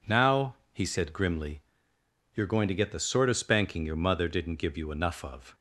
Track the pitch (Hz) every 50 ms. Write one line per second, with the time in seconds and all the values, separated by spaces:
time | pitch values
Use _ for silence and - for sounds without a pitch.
0 | _ 104 107 120 127 135 135 139 139 131 - _ _ _ _ - 95 - - 95
1 | 87 78 - - 98 90 85 80 78 73 76 73 _ _ _ _ _ _ _ _
2 | _ _ _ _ _ _ _ - 107 85 107 110 107 95 95 92 104 - - 80
3 | - - - 127 131 127 117 - - - 117 107 98 - - 87 80 78 80 80
4 | 85 92 92 82 87 82 - 90 82 85 82 78 - 85 73 80 78 76 76 76
5 | 87 85 82 - - 71 67 65 - - - _